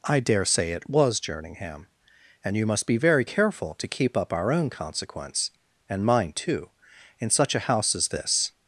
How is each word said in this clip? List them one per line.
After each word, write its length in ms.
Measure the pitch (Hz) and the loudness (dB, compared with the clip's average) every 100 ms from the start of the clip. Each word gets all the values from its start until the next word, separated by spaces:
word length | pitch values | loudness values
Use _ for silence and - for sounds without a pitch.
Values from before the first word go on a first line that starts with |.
I 160 | - 143 | 2 2
dare 260 | 120 104 | 4 2
say 260 | 92 - 85 | 4 0 0
it 180 | 85 - | -4 0
was, 300 | 147 135 110 | 4 4 2
Jerningham,.... 680 | - 78 80 104 90 76 80 _ _ _ _ _ | -4 -8 -10 -10 -10 -12 -18 _ _ _ _ _
and 140 | 98 104 | -2 0
you 80 | |
must 220 | 107 104 - | 2 0 2
be 100 | 113 | 2
very 260 | 160 147 | 4 4
careful 520 | 117 - 214 - 85 | 2 2 0 0 -10
to 120 | - - | -8 -10
keep 300 | - 127 - | 0 0 0
up 160 | 90 | -2
our 200 | 85 98 | -2 0
own 160 | 165 143 | 0 -2
consequence, 800 | - 78 - - - 71 - - _ _ _ _ | -4 -8 -8 -8 -12 -8 -6 -6 _ _ _ _
and 160 | 98 | 0
mine 280 | 107 120 85 | 4 4 2
too, 380 | - - 110 - _ _ - - _ | -6 -4 -4 -6 _ _ -20 -20 _
in 120 | 113 | -2
such 240 | - 143 | 0 2
a 60 | 123 | 0
house 340 | - 117 - | 0 0 0
as 140 | 92 - | -2 -2
this. 440 | 76 - - - _ | -4 -2 -2 -2 _